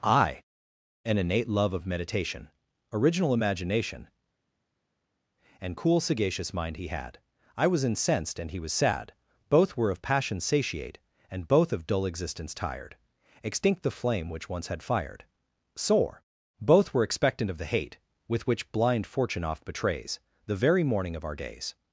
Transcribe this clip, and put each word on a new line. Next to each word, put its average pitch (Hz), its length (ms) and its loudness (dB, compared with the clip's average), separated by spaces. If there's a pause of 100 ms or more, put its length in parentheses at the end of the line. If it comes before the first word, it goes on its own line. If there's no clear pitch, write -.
I 104 380 2 (640)
An 107 140 2
innate 95 280 2
love 104 280 4
of 87 100 -4
meditation. 87 640 -4 (420)
Original 147 440 2
imagination. 98 720 0 (1500)
And 92 180 -6
cool 170 240 2
sagacious 101 540 -2
mind 82 240 -4
he 87 100 -8
had: 67 300 -8 (400)
I 147 80 2
was 170 180 2
incensed 113 540 0
and 82 120 -8
he 92 80 -6
was 80 140 -6
sad. 69 400 0 (380)
Both 175 260 4
were 113 140 2
of 90 100 -4
passion 131 400 -2
satiate 82 580 -2 (320)
And 92 160 -6
both 165 280 4
of 85 120 -6
dull 95 200 2
existence 85 480 -6
tired. 65 420 -8 (460)
Extinct 190 400 0
the 135 80 0
flame 98 400 -2
which 80 180 -8
once 87 200 -6
had 80 140 -6
fired; 87 440 -4 (500)
sore - 460 0 (360)
Both 156 360 6
were 120 100 4
expectant 120 460 0
of 82 80 -8
the 80 80 -6
hate 78 320 -2 (280)
With 117 200 -2
which - 260 -2
blind 113 340 2
Fortune 117 380 -2
oft 80 220 -4
betrays - 540 -4 (260)
The 104 100 -2
very 160 280 4
morning 95 320 0
of 80 80 -8
our 76 120 -6
days. 64 380 -10 (180)